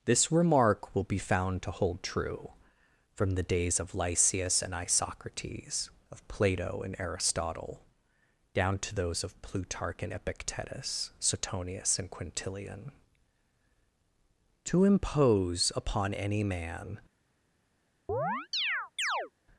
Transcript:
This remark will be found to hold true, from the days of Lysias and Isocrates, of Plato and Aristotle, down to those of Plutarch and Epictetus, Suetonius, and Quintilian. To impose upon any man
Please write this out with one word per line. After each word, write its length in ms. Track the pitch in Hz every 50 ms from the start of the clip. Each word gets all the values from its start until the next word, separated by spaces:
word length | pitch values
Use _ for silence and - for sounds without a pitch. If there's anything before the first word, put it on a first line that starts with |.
| _
This 260 | - 120 - - -
remark 640 | 156 165 175 170 156 135 120 107 101 - - - -
will 80 | 98 95
be 160 | - 104 92
found 420 | - - 107 92 92 95 92 90
to 100 | - -
hold 300 | 92 - 104 87 90 92
true, 500 | - - - 87 - - 87 - - - - _ - _ _ _ _ _ _ _ _ _ _
from 220 | - 107 95 92
the 80 | 90 87
days 360 | - 95 87 87 87 - -
of 140 | 85 90 -
Lysias 680 | 98 87 90 87 - - - - 95 90 90 - - -
and 100 | 95 90
Isocrates, 1160 | 85 90 - - - 90 87 - - - - - - - - 101 - - - - - - - - _ _ _
of 160 | - - _
Plato 540 | - - - 107 98 92 90 87 95 98 98 -
and 120 | 98 -
Aristotle, 880 | - 95 85 82 - - - - 87 85 82 80 - - - - - - _ _ _ _ _ _ _ _ _ _ _ _ _ _
down 240 | 101 92 95 98 98
to 160 | - - 107
those 280 | 98 90 87 85 - -
of 160 | 95 - - -
Plutarch 580 | - - 98 90 - - - - 87 - -
and 120 | - -
Epictetus, 1000 | 98 - - 92 85 - - - - - - - - - - - - - - - - -
Suetonius, 800 | - - - - - - - 92 87 90 92 101 - - - -
and 100 | 101 92
Quintilian. 840 | - - 92 78 - - - 98 95 101 101 95 98 101 110 143 - - _ _ _ _ _ _ _ _ _ _ _ _ _ _ _ _ _ _ _ _ _ _ _ _ _ _ _ _ _ _ _ _ _
To 200 | - - 175 190
impose 880 | 202 202 180 - - - 151 143 123 110 98 92 87 87 90 - - -
upon 380 | 127 - - - 113 98 101 101
any 320 | - 98 104 104 107 107
man 540 | 101 90 87 82 82 87 87 - - 104 - - _ _ _ _ _ _ _ _ _ _ _ _ _ _ _ _ _ _ _ _ - 415 508 622 762 960 1077 1077 - - - - - 1077 - 784 - _ - - - - - - - _ _ _ _ -